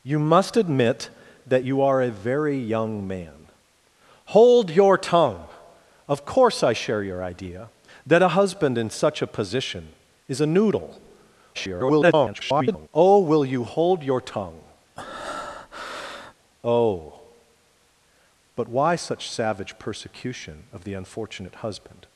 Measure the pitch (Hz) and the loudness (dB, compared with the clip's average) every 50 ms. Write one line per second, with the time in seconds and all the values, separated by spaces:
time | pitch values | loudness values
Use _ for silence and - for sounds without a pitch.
0 | _ 127 147 151 151 156 160 180 190 - - 233 214 170 143 131 120 113 - - | _ -2 -2 0 2 4 4 4 2 2 0 0 0 2 2 2 2 2 0 -2
1 | - - - - - - - _ _ 123 131 131 127 127 135 135 139 139 135 131 | -8 -16 -16 -20 -20 -20 -20 _ _ 0 0 0 0 0 0 0 2 2 2 2
2 | 127 123 110 98 95 120 131 147 156 147 143 135 120 107 110 110 110 110 110 104 | 0 -2 -4 -6 -6 -4 -2 -2 -2 -2 -4 -4 -4 -4 -2 -2 -2 -4 -6 -8
3 | 98 95 95 92 87 80 69 73 78 _ _ _ _ _ _ _ _ _ _ _ | -8 -8 -8 -10 -10 -14 -18 -20 -20 _ _ _ _ _ _ _ _ _ _ _
4 | _ _ _ _ _ - - 202 233 247 247 240 220 170 151 185 196 196 190 180 | _ _ _ _ _ 2 6 8 8 8 8 6 4 4 4 6 6 6 6 4
5 | - - 175 170 160 127 98 85 78 - - - - - _ _ _ _ _ _ | 2 2 4 4 4 4 0 -6 -14 -18 -20 -20 -20 -20 _ _ _ _ _ _
6 | _ - 143 143 - - - 262 254 226 - - 165 135 113 - - - 120 107 | _ -4 -4 -4 -4 -2 2 4 4 4 4 2 0 0 0 0 -4 -4 -4 -4
7 | 101 98 90 90 92 90 87 90 95 90 85 92 - - _ _ _ _ - - | -4 -4 -6 -6 -8 -8 -10 -10 -14 -14 -14 -14 -18 -20 _ _ _ _ -20 -20
8 | _ 131 160 175 185 180 160 190 202 190 170 - 156 135 123 117 113 107 - - | _ 2 4 4 4 4 4 2 2 0 0 -2 -2 0 0 0 -2 -4 -4 0
9 | - 151 147 - 139 - - - 107 90 101 131 - - - 92 80 80 - _ | -2 -2 0 -2 -8 -6 -4 -6 -6 -4 -4 -6 -6 -6 -10 -12 -14 -16 -20 _
10 | _ _ _ _ _ - 135 120 151 151 160 185 220 208 160 95 80 - - - | _ _ _ _ _ -10 -2 -2 0 2 2 2 2 2 0 -2 -6 -8 -18 -20
11 | - - - _ _ _ _ _ _ _ _ - - 98 92 90 123 131 151 151 | -20 -20 -20 _ _ _ _ _ _ _ _ -10 -10 -8 -6 -2 0 2 2 4
12 | 147 175 156 156 131 113 101 - - - 135 147 143 127 190 80 76 - - 151 | 4 4 6 4 2 2 -2 -10 -6 -2 0 0 0 0 -2 -4 -12 -2 2 4
13 | 175 190 202 202 190 147 156 156 143 131 131 127 120 110 - 156 165 175 190 170 | 6 6 6 6 6 4 2 2 2 0 -2 -4 -4 -4 -2 0 0 0 0 0
14 | 139 135 131 127 - - - 113 98 87 82 80 - - - _ _ _ _ - | 0 -2 -2 -2 -4 -6 -8 -8 -8 -8 -12 -20 -20 -20 -20 _ _ _ _ -18
15 | - - - - - - - - - - - - - _ - - - - - - | -16 -16 -14 -14 -12 -12 -12 -12 -12 -14 -16 -18 -20 _ -16 -16 -14 -14 -12 -14
16 | - - - - - - _ _ _ _ _ _ - 117 120 120 117 110 98 85 | -14 -14 -16 -16 -18 -20 _ _ _ _ _ _ -2 0 2 2 2 2 0 -4
17 | 78 76 - - - - _ _ _ _ _ _ _ _ _ _ _ _ _ _ | -8 -16 -20 -20 -20 -20 _ _ _ _ _ _ _ _ _ _ _ _ _ _
18 | _ _ _ _ _ _ _ _ _ _ _ - 117 120 117 131 143 170 175 156 | _ _ _ _ _ _ _ _ _ _ _ -8 -8 -4 -2 0 0 0 0 -2
19 | - - 123 - - - - - 117 110 107 98 95 - - _ - - 101 - | -4 -10 -10 -10 -10 -12 -6 -4 -4 -4 -4 -6 -8 -14 -14 _ -12 -12 -12 -12
20 | - 101 _ - - 127 127 - - - 78 78 - _ - 95 90 104 98 95 | -14 -18 _ -12 -12 -12 -12 -12 -16 -18 -18 -20 -20 _ -20 -16 -12 -10 -10 -10
21 | 92 - - 113 110 - - - 98 90 - - - 110 95 - _ - - - | -12 -12 -12 -12 -12 -12 -12 -14 -16 -16 -14 -10 -10 -10 -10 -10 _ -20 -20 -20
22 | - _ _ | -20 _ _